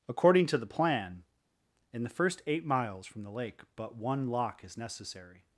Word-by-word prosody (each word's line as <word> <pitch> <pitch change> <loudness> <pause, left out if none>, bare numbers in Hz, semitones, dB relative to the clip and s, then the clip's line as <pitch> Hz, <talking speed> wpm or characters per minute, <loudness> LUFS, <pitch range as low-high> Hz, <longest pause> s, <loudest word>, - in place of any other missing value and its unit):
According 180 0 +7
to 150 - +3
the - - -8
plan, 95 - 0 0.7
in 120 0 -6
the 120 - -3
first 180 - 0
eight 155 +2 0
miles 120 -9 -1
from 105 - -12
the 100 - -12
lake 115 0 -8
but 110 +1 -10
one 130 +3 -2
lock 120 -4 -2
is 90 - -15
necessary. 95 -5 -11
120 Hz, 185 wpm, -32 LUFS, 100-150 Hz, 0.7 s, According